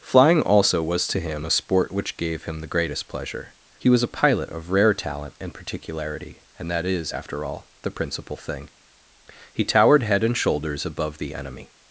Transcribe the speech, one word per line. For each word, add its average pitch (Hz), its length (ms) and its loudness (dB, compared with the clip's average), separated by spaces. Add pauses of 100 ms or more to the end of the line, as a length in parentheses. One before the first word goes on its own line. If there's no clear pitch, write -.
Flying 147 400 6
also 98 400 4
was 85 260 -2
to - 120 -2
him 78 260 -4
a 80 60 -8
sport - 420 0
which 95 240 -4
gave 82 300 -4
him 80 160 -6
the 78 60 -10
greatest 80 420 -4
pleasure. - 440 -8 (240)
He - 120 2
was 123 120 6
a 120 60 0
pilot 113 420 0
of 82 220 -8
rare 101 220 6
talent 73 480 -6
and 90 120 -8
particularity, 76 840 -8 (180)
and 85 140 -6
that 85 140 -2
is, 90 280 -2
after 73 340 -8
all, 78 220 -8 (160)
the - 80 -4
principal - 460 -6
thing. 71 320 -10 (840)
He 107 100 -2
towered 120 380 6
head 101 200 2
and 92 140 2
shoulders 73 480 -2
above 78 340 -4
the 78 160 -6
enemy. 67 380 -12 (180)